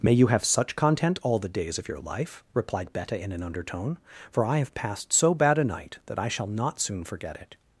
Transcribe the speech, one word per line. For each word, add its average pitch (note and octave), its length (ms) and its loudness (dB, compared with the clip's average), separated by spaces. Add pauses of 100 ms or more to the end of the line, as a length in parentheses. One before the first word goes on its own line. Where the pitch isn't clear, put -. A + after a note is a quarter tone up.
"May A#2+ 100 6
you A#2+ 140 8
have A2+ 160 4
such - 320 0
content D#3 460 2
all A#2+ 160 2
the G2 100 -4
days E2+ 300 -4
of F2 100 -8
your C#2+ 120 -8
life!" - 440 -8 (100)
replied G2+ 380 -4
Betta F#2 280 -6
in G2 120 -6
an F2 120 -6
undertone; F2+ 560 -6 (320)
"for A#2+ 120 2
I B2 140 2
have C#3 160 -2
passed - 400 -4
so E3+ 220 6
bad D3 240 4
a D#3 40 2
night - 440 -4
that - 100 -6
I G2+ 100 -2
shall A2 200 -4
not A2 320 -4
soon F#2+ 240 -4
forget E2 320 -8
it." - 200 -18 (240)